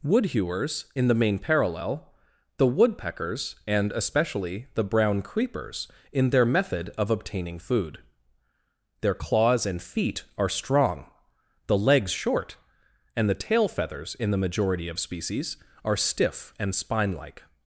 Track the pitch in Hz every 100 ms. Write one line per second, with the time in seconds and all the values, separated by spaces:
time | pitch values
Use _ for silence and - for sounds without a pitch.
0 | 143 220 202 117 87 90 147 - - 135
1 | 123 113 110 98 - 156 101 80 90 147
2 | - _ _ _ _ - 131 139 233 -
3 | 87 - 85 117 - - - 104 101 113
4 | - 147 160 113 90 98 131 - 104 110
5 | 107 101 98 - 254 - 57 - - -
6 | _ - 127 131 120 151 190 87 87 -
7 | 104 107 - 98 87 85 - 123 80 71
8 | - _ _ _ _ _ _ _ _ _
9 | 104 92 - 110 117 123 101 87 - -
10 | 143 - - - 98 - - 139 120 78
11 | - _ _ _ _ _ - 101 110 143
12 | 92 - 233 240 92 - _ _ _ _
13 | _ - 107 95 - 233 214 - 80 73
14 | 78 - 107 98 92 95 95 90 85 80
15 | - 87 - 110 170 - _ _ 107 104
16 | - - 165 - - - 101 92 - 110
17 | 101 82 73 - - _